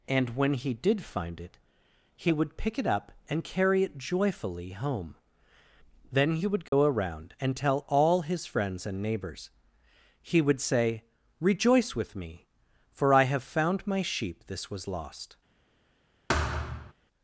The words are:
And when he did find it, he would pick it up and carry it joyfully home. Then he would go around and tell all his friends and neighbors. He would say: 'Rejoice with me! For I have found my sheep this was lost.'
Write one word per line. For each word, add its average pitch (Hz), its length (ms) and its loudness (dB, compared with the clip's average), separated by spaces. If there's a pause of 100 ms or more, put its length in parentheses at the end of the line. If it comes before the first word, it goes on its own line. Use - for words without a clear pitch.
And 127 280 0
when 139 200 2
he 131 180 -4
did 185 300 0
find 85 360 -6
it, 85 180 -14 (580)
he - 160 0
would 156 260 0
pick - 200 -2
it 220 100 -2
up 104 240 -2 (180)
and 160 140 -2
carry 190 400 2
it 185 140 -4
joyfully 120 720 -2
home. 95 440 -4 (960)
Then 143 260 4
he 175 100 0
would 196 180 -2
go 139 180 4
around 92 560 0
and 131 160 0
tell 139 320 0
all 160 340 4
his 165 240 -4
friends 98 400 -2
and 98 160 -4
neighbors. 101 480 -6 (720)
He 165 200 2
would 139 200 4
say: 117 420 0 (360)
'Rejoice 226 560 4
with 107 200 -4
me! 82 320 -10 (440)
For 139 220 4
I 135 100 8
have 127 200 0
found 170 420 -2
my 190 160 -4
sheep - 440 -6
this - 240 -10
was 98 180 -8
lost.' 82 480 -10 (1900)